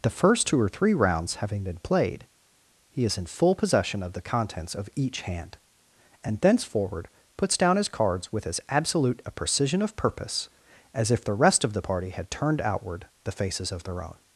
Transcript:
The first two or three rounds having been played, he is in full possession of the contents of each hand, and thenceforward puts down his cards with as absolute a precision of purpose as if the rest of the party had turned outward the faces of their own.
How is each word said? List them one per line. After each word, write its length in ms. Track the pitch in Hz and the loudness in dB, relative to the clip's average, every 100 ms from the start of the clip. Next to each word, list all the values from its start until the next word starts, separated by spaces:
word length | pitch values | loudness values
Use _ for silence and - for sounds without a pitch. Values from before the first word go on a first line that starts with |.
The 60 | 113 | 0
first 380 | - 180 233 - | 4 4 4 2
two 120 | 139 | 2
or 100 | 101 | 2
three 260 | - 208 | 2 2
rounds 400 | 190 95 82 85 | 4 4 4 -2
having 280 | - 104 101 | -4 -4 -4
been 140 | 95 87 | -4 -8
played, 480 | - 185 101 71 - _ _ _ _ _ _ | -2 0 0 -4 -16 _ _ _ _ _ _
he 160 | - | -2
is 140 | 117 - | 0 -2
in 80 | 87 | -8
full 300 | - 170 | 2 2
possession 480 | 190 202 110 95 104 | 4 2 2 2 -6
of 100 | 90 | -6
the 80 | 90 | -8
contents 540 | - 120 107 - 80 | -2 -2 -2 -6 -8
of 160 | - 98 | -8 -8
each 280 | - 131 - | -4 -4 -4
hand, 340 | - 87 85 - _ _ _ _ _ _ | -6 -8 -10 -18 _ _ _ _ _ _
and 160 | 110 107 | -6 2
thenceforward 720 | 185 240 - 110 95 85 - _ _ - | 4 4 2 -2 -2 -4 -10 _ _ -4
puts 200 | 190 - | -2 2
down 200 | 180 196 | 4 4
his 120 | 202 | 0
cards 420 | - 107 90 - | 0 2 2 -2
with 140 | 107 | -6
as 160 | - - - | -4 -8 0
absolute 540 | 139 160 170 127 120 | 0 0 2 2 0
a 60 | - | -8
precision 500 | - - - 135 185 | -6 -4 0 0 0
of 160 | 214 - | -2 -2
purpose 540 | 117 - - - - _ _ - _ | -2 -2 -8 -8 -8 _ _ -20 _
as 180 | 113 110 | -4 0
if 140 | 117 | 0
the 80 | - | 0
rest 320 | 104 170 - | 4 4 4
of 80 | 120 | 0
the 100 | 101 | -2
party 300 | - 92 92 | -2 -2 -2
had 200 | 98 87 | -8 -10
turned 300 | - 147 151 | -2 0 0
outward 460 | 110 95 107 90 - _ | 0 -2 -4 -10 -12 _
the 80 | - | -10
faces 380 | - 95 - 92 | -4 -4 -4 -6
of 140 | 90 | -6
their 180 | - 90 | -6 -8
own. 140 | 85 85 _ | -10 -16 _